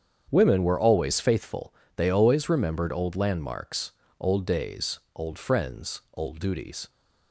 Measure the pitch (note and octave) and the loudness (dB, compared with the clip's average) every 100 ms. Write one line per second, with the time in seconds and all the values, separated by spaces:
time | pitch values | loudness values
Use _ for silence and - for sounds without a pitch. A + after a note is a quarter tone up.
0 | _ _ - D3+ G#3 F#2+ F2 F2+ A#2 G2+ | _ _ 0 4 6 4 2 4 4 4
1 | C#2 - - A2+ - - - _ _ - | 2 0 2 0 -2 -10 -10 _ _ -2
2 | F2 F#2+ A2 D3+ - D#3+ F2 D#2+ E2+ E2 | 2 4 4 4 0 0 0 -2 -2 -2
3 | F2+ F2+ G2+ F2+ C2+ G#1 - - - _ | -4 0 0 -2 -4 -8 -8 -8 -8 _
4 | _ _ F#2 G2 F#2 E2+ A1 G1+ - - | _ _ 0 0 0 -2 -2 -6 -8 -8
5 | _ - D#2+ - - B2+ C2 A#1 - - | _ -10 -8 -8 -2 -2 -2 -8 -12 -12
6 | _ - D#2 D#2 F#2+ E2 - - - _ | _ -8 -8 -4 -4 -4 -8 -12 -14 _
7 | _ _ _ | _ _ _